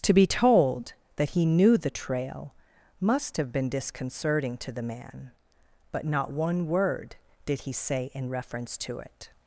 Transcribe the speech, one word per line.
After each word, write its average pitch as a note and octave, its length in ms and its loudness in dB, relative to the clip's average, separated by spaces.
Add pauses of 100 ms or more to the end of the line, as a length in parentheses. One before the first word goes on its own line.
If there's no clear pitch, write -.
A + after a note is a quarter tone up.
To G3 100 4
be F#3+ 120 10
told D#3 680 4 (240)
that D3 140 -2
he E3+ 140 2
knew F3+ 300 6
the C#3+ 140 -2
trail C#3 640 -6 (480)
must A#3+ 360 0
have C3+ 140 -2
been C3 180 0
disconcerting C3+ 880 -4
to - 140 -10
the A#2 100 -6
man, B2 500 -10 (600)
but - 140 -4
not D3+ 260 0
one E3 380 -2
word F3 480 -2 (300)
did C#3 160 -2
he C3+ 100 -6
say C3 420 -4
in B2+ 160 -6
reference B2 480 -8
to - 220 -8
it. - 300 -16 (160)